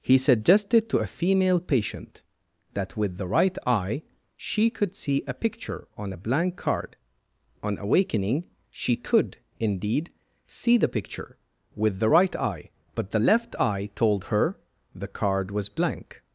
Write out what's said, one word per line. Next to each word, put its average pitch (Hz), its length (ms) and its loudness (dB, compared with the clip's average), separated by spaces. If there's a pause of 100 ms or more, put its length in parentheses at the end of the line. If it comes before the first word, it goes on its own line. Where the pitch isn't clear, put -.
He 131 160 4
suggested 180 720 4
to - 80 0
a 110 100 0
female 185 520 0
patient 107 640 -4 (500)
that 95 240 -6
with 98 200 -2
the 95 100 -4
right 165 280 0 (120)
eye 110 340 -2 (340)
she - 340 0
could 202 260 -4
see - 320 -2
a 135 60 -6
picture - 640 -6
on 101 160 -6
a 92 80 -8
blank 147 380 -2
card. - 400 -2 (640)
On 104 160 -2
awakening 113 680 0 (240)
she - 260 -2
could, 123 400 0 (220)
indeed, 107 520 -2 (380)
see - 300 2
the 165 100 2
picture - 480 -6 (400)
with 104 240 0
the 110 100 2
right 180 280 4
eye, 95 340 -6 (240)
but 101 200 -4
the 107 80 2
left 190 380 2
eye 104 360 -2
told 104 320 0
her 120 320 0 (360)
the 98 140 -8
card 98 420 -2
was 101 180 -2
blank. - 540 -4 (140)